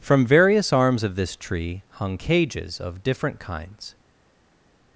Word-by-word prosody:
From 140 -3 +3
various 185 - +5
arms 130 -3 +3
of 100 -4 -4
this 95 -3 -4
tree 85 +2 -8
hung 95 -2 -7
cages 120 - -2
of 90 +2 -11
different 130 +3 -4
kinds. 90 +7 -13
110 Hz, 135 wpm, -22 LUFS, 90-140 Hz, -, various